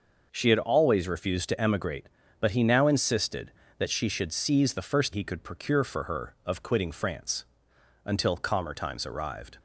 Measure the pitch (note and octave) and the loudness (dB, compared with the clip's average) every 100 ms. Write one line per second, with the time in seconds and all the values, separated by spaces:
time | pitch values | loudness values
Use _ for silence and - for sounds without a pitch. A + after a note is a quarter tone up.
0 | _ _ _ - A#2+ A2 - C3+ D#3 G#2 | _ _ _ 0 4 4 4 4 6 4
1 | F2 E2+ G2 F2+ - - A2 G2+ F2 C#2 | 2 -4 -2 -2 -2 0 2 2 -2 -6
2 | - _ _ _ A2 A#2 A2+ B2 D3 C#3+ | -12 _ _ _ 0 4 4 6 4 2
3 | - A2 - C2+ G#1+ _ - _ F2+ - | 2 0 -2 -6 -10 _ -20 _ -4 -2
4 | A2 - F2 - - C#3+ C#3 - - C#3+ | -2 -2 -4 -4 0 2 2 -2 0 0
5 | C#3+ G#2+ G2 F2 - F2 - C#3+ B2+ - | 0 -4 -6 -8 -8 -10 -2 0 0 -4
6 | C#2+ D#2 A1+ _ - F2+ - A#2 E2+ - | -4 -6 -8 _ -6 -6 0 0 0 -2
7 | G2 D#2+ - - - _ _ _ _ _ | -4 -4 -8 -8 -10 _ _ _ _ _
8 | - G#2 G#2 F2 - G2 D#2+ D2 D2 A#1+ | -4 0 0 -2 0 0 -2 -6 -6 -6
9 | C2 B1 D2+ G#1 - - | -8 -6 -6 -8 -14 -18